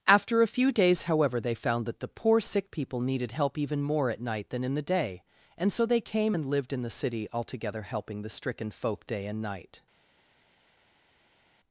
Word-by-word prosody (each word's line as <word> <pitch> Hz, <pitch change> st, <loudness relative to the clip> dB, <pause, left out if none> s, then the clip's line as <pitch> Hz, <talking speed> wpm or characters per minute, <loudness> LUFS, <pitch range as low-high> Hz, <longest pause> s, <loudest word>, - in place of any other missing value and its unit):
After 205 Hz, +3 st, +7 dB
a 230 Hz, -, +6 dB
few 255 Hz, +4 st, +3 dB
days, 180 Hz, -6 st, +5 dB
however, 150 Hz, -7 st, +3 dB
they 120 Hz, 0 st, -1 dB
found 115 Hz, +1 st, -1 dB
that 115 Hz, -, -6 dB
the -, -, -6 dB
poor 225 Hz, 0 st, +4 dB
sick 200 Hz, -1 st, -2 dB
people 130 Hz, -5 st, -4 dB
needed 125 Hz, -2 st, -1 dB
help 140 Hz, -1 st, 0 dB
even 145 Hz, -1 st, -1 dB
more 145 Hz, -3 st, +1 dB
at 110 Hz, -, -3 dB
night 110 Hz, -4 st, -4 dB
than 125 Hz, 0 st, -3 dB
in 130 Hz, +1 st, -1 dB
the 150 Hz, -, 0 dB
day, 140 Hz, -, -1 dB, 0.3 s
and 195 Hz, +4 st, +1 dB
so 235 Hz, -, +2 dB
they 235 Hz, 0 st, +3 dB
came 215 Hz, -1 st, +1 dB
and 160 Hz, -5 st, -1 dB
lived 140 Hz, -1 st, -1 dB
in 130 Hz, -3 st, -2 dB
the 120 Hz, -, -5 dB
city 115 Hz, -2 st, -3 dB
altogether, 115 Hz, -2 st, -4 dB
helping 105 Hz, +1 st, -6 dB
the 110 Hz, -, -7 dB
stricken 110 Hz, -1 st, -5 dB
folk 105 Hz, 0 st, -4 dB
day 105 Hz, -4 st, -4 dB
and 105 Hz, +1 st, -5 dB
night. 100 Hz, -5 st, -8 dB
130 Hz, 200 wpm, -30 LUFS, 115-180 Hz, 0.3 s, After